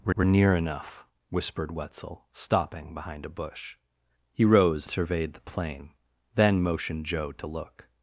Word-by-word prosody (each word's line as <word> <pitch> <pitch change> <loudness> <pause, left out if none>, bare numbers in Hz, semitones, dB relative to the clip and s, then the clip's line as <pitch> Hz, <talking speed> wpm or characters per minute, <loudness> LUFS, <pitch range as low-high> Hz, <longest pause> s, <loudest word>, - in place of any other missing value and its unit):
"We're 90 - +1
we're 90 - +2
near 95 0 +6
enough," 80 -4 -4 0.2
whispered - - -4
Wetzel, 75 -3 -10
stopping 80 0 -2
behind 75 -1 -10
a - - -9
bush. - - -10 0.6
He - - +3
rose 90 -9 +6
surveyed 85 -4 -2
the - - -20
plain; 75 -4 -8 0.4
then 105 -4 +5
motioned 80 -2 -2
Joe 75 -3 -3
to 75 - -10
look. 80 +1 -11
80 Hz, 150 wpm, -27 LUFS, 75-90 Hz, 0.6 s, near